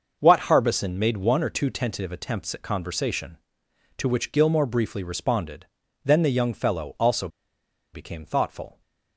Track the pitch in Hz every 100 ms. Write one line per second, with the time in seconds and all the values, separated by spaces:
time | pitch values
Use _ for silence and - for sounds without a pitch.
0 | _ _ 151 175 - 147 120 - 92 92
1 | 110 107 98 143 139 - 139 - 120 -
2 | 92 87 - 110 - - - 98 87 -
3 | 131 95 80 80 _ _ _ _ _ -
4 | 131 120 - 147 156 160 135 120 110 104
5 | 90 87 - 117 78 73 - _ _ _
6 | 131 156 156 123 123 113 120 87 73 -
7 | 120 - 90 _ _ _ _ _ _ -
8 | - 82 78 139 110 - 107 _ _ _
9 | _